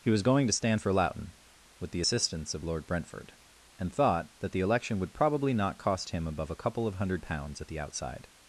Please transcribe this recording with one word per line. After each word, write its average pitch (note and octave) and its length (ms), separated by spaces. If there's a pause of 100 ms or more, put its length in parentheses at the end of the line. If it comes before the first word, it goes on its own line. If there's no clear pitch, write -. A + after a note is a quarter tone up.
He - 80
was G#2+ 140
going C3 240
to G#2 60
stand A2 280
for G2+ 100
Loughton, F#2 420 (460)
with D#2+ 120
the F2 100
assistance E2 560
of D#2 100
Lord D#2+ 240
Brentford, - 460 (480)
and F2+ 120
thought G#2+ 360 (120)
that G2 120
the F#2+ 80
election G#2 400
would F2+ 140
probably D3 400
not G2+ 240
cost - 320
him E2 180
above D#2 220
a E2 60
couple A#2 300
of G2 100
hundred F#2 280
pounds D2 380
at D#2+ 80
the D#2 100
outside. - 480 (220)